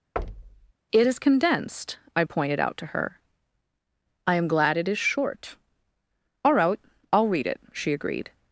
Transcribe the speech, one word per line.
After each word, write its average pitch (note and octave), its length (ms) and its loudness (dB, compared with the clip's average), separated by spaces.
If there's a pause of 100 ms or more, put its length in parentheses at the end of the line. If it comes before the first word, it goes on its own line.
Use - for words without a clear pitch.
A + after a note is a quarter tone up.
(920)
"It A3+ 140 6
is B3+ 140 0
condensed," - 800 0 (160)
I E3+ 80 2
pointed D3 360 -2
out - 200 -2
to - 180 -10
her. - 240 -4 (1040)
"I F3+ 100 2
am E3+ 120 0
glad D#3 300 2
it F3 100 -4
is G#3 80 -2
short. - 600 -6 (880)
All D4+ 120 4
right, F#3 260 2 (320)
I'll G#3+ 160 4
read E3 180 0
it," - 140 -4 (140)
she - 180 -4
agreed. G2+ 380 -6 (220)